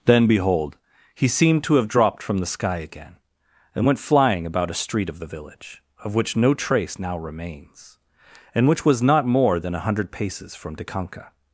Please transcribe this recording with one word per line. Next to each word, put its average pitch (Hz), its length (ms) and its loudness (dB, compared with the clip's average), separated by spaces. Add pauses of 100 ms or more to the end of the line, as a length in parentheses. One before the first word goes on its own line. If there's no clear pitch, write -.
Then, 120 220 6
behold, 92 500 0 (380)
he 135 120 0
seemed 160 380 2
to 156 100 2
have 120 120 2
dropped 110 360 2
from 101 160 -2
the 90 60 -2
sky 92 320 -4
again, - 400 -14 (580)
and - 100 -2
went 135 140 2
flying 123 460 2
about 85 260 -2
a - 40 -6
street 101 340 -4
of 80 100 -14
the 82 80 -12
village, - 540 -16 (220)
of 104 120 -8
which 110 200 -2
no 120 180 4
trace 117 440 -2
now 90 200 -6
remains, 80 840 -14 (540)
and 120 140 4
which 160 180 0
was 127 160 4
not 139 240 4
more 120 340 2
than 87 140 -6
a 85 60 -4
hundred 101 320 -2
paces - 440 -8
from 78 200 -12
Dikanka. - 520 -10 (260)